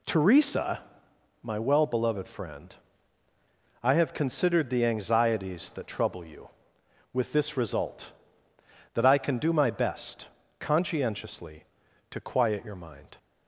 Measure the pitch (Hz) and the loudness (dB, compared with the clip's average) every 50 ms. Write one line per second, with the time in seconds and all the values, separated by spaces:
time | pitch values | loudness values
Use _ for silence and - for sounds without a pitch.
0 | _ - - 165 151 180 247 294 294 - - - - - 107 - - - - - | _ 0 0 4 4 6 6 6 4 2 -2 -2 -2 -2 -4 -6 -8 -18 -20 -20
1 | _ _ _ _ _ _ _ _ - 117 110 107 110 127 139 151 156 135 120 113 | _ _ _ _ _ _ _ _ -6 -4 -4 -2 0 2 4 4 4 2 2 0
2 | 113 117 107 101 90 - - - 95 80 76 69 80 95 - - _ _ _ _ | 0 0 0 -2 -6 -8 -10 -10 -10 -10 -10 -14 -14 -18 -20 -20 _ _ _ _
3 | _ _ _ _ _ _ _ _ _ _ _ _ _ _ _ _ - 123 139 165 | _ _ _ _ _ _ _ _ _ _ _ _ _ _ _ _ 0 2 4 4
4 | 165 - - - 151 131 - - - 175 170 170 147 120 127 123 117 120 113 107 | 2 0 0 -2 -2 -2 0 0 0 2 2 2 0 2 0 2 2 2 0 -2
5 | 98 98 113 113 120 117 113 101 98 95 90 85 - - - 95 92 - - - | 0 2 2 4 4 2 2 0 -2 -6 -8 -8 -10 -10 -10 -12 -12 -10 -2 -2
6 | 120 107 98 92 85 82 76 71 69 - _ _ _ _ _ _ _ _ _ _ | -2 -2 -2 -6 -12 -12 -14 -16 -16 -18 _ _ _ _ _ _ _ _ _ _
7 | _ _ - 127 120 - - 151 147 - - 131 120 104 120 107 87 73 - - | _ _ -4 -4 -2 0 0 0 0 0 -2 -2 -2 0 0 -2 -2 -2 -6 -14
8 | - - - _ _ _ _ _ _ _ _ _ _ _ - - - _ _ 120 | -18 -18 -18 _ _ _ _ _ _ _ _ _ _ _ -20 -20 -20 _ _ 4
9 | 117 131 143 143 - - 131 120 123 165 165 160 143 120 107 - 123 101 - - | 6 6 6 6 2 0 0 0 0 2 2 4 2 2 2 0 -2 -2 -2 -4
10 | - - - - - - _ _ _ _ _ _ - - 147 165 180 - 180 151 | -10 -10 -10 -12 -16 -20 _ _ _ _ _ _ -2 0 2 2 2 0 -2 -2
11 | 135 117 104 - - 104 - - - 80 78 76 - _ _ _ _ _ _ _ | -2 -2 -2 -4 -8 -12 -12 -12 -12 -14 -14 -16 -20 _ _ _ _ _ _ _
12 | _ _ - - _ - - 131 120 110 104 98 - 104 101 92 87 80 73 69 | _ _ -12 -10 _ -2 2 2 2 2 2 -2 -4 -10 -10 -10 -12 -14 -14 -16
13 | 73 - - - _ _ _ _ _ | -20 -20 -20 -20 _ _ _ _ _